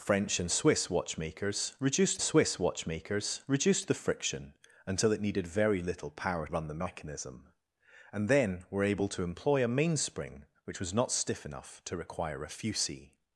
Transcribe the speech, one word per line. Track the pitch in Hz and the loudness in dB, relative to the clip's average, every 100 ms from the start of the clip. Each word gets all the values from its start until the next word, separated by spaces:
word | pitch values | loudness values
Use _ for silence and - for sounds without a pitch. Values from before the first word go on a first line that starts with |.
French | - 101 101 - | 4 2 2 0
and | 87 | 0
Swiss | - 151 127 - | 4 4 4 2
watchmakers | 104 - - 80 - 101 104 - - | -2 -2 -6 -6 -4 -4 -2 -6 0
reduced | 135 135 190 - | 0 4 2 2
Swiss | - 156 - - | 4 4 4 2
watchmakers | 87 - - 82 - 101 - - - | 0 0 -6 -6 -2 -2 -2 -6 0
reduced | 139 196 190 - | 2 4 2 0
the | |
friction | - - - - 69 71 - - - - | 0 0 -2 -4 -6 -10 -18 -20 -14 -4
until | 95 110 | 2 4
it | 101 | 4
needed | 104 98 85 | 0 -2 -2
very | 95 107 98 | 2 4 4
little | 87 85 73 | 0 -4 -8
power | - 98 87 78 | -4 -2 -2 -2
run | 82 78 | -4 -4
the | |
mechanism, | 78 90 - 78 71 65 64 65 _ _ _ _ - - | -6 -6 -8 -10 -10 -10 -14 -20 _ _ _ _ -20 -10
and | 101 104 | -4 4
then | 139 110 90 - | 4 4 0 -4
were | 98 | 2
able | 101 98 101 | 4 4 0
to | - | 0
employ | 87 87 143 139 | -4 0 0 2
a | 117 | 2
mainspring | 127 165 151 - - 69 69 71 _ | 2 2 2 -2 -6 -8 -12 -20 _
which | - 87 | -12 -8
was | 90 | -2
not | 104 127 | 0 2
stiff | - - 110 | 0 -2 -4
enough | - 67 - - | -6 -12 -14 -16
to | - | -8
require | 87 80 - 80 67 | -8 -6 -4 -4 -4
a | 73 | -8
fusee. | - 110 98 - 71 71 _ _ | -6 -4 -2 -4 -6 -16 _ _